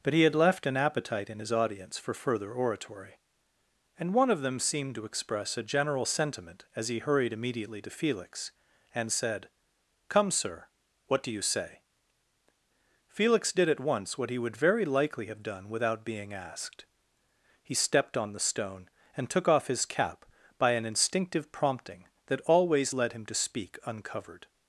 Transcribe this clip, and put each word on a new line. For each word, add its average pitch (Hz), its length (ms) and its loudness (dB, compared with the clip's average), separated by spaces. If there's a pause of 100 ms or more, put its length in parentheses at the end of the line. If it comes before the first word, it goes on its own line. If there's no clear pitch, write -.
But 139 100 2
he 160 80 6
had 156 140 6
left 165 300 4
an 131 120 0
appetite 123 520 -2
in 107 100 -10
his 107 120 -6
audience 107 460 -2
for - 160 -6
further 104 380 -2
oratory, 110 680 -6 (800)
and 175 160 -2
one 254 160 6
of 170 100 0
them 131 180 -2
seemed 135 360 -2
to 110 100 -6
express - 520 -4
a 120 60 -4
general 143 420 0
sentiment 92 600 -4 (100)
as 110 120 -4
he 117 120 -4
hurried 131 340 2
immediately 110 500 -6
to 107 80 -10
Felix, - 600 -4 (440)
and 113 160 -2
said, 107 380 -2 (600)
"Come, 202 220 4
sir, 87 340 -2 (400)
what 135 160 2
do 127 100 -6
you 104 100 -4
say?" - 400 -2 (1300)
Felix 220 440 4
did 175 180 4
at 143 100 2
once 127 380 -2
what 120 140 -2
he 123 80 -2
would 117 180 -4
very 185 280 4
likely 135 420 0
have 107 160 -10
done 101 260 -8
without 113 360 -2
being 104 280 -6
asked - 520 -12 (760)
he 131 120 -6
stepped - 420 2
on 104 160 -4
the 101 60 -12
stone, 95 500 -4 (260)
and 127 140 -4
took 180 180 2
off 151 200 6
his 123 180 0
cap - 400 -2 (320)
by 123 140 4
an 113 140 0
instinctive 156 680 0
prompting - 520 -2 (200)
that 135 160 -2
always 160 520 4
led 123 200 0
him 110 140 -12
to 107 80 -8
speak - 520 -4
uncovered. 104 640 -10 (200)